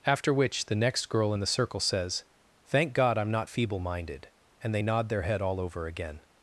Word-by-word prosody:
After 140 +1 +4
which 135 -2 +2
the 110 - -2
next 120 +4 +2
girl 110 -2 +2
in 105 -1 -1
the 100 - -3
circle - - +1
says, 90 0 +1 0.4
"Thank 140 0 +2
God 120 -4 +4
I'm 105 0 -1
not 110 0 -1
feeble 115 -6 -2
minded," 90 -2 -7 0.3
and 110 - -3
they 105 - +1
nod 110 +1 0
their 105 -3 0
head 105 -1 -1
all 95 -1 -1
over 85 -2 -5
again. 80 -2 -8
105 Hz, 215 wpm, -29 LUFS, 90-115 Hz, 0.4 s, After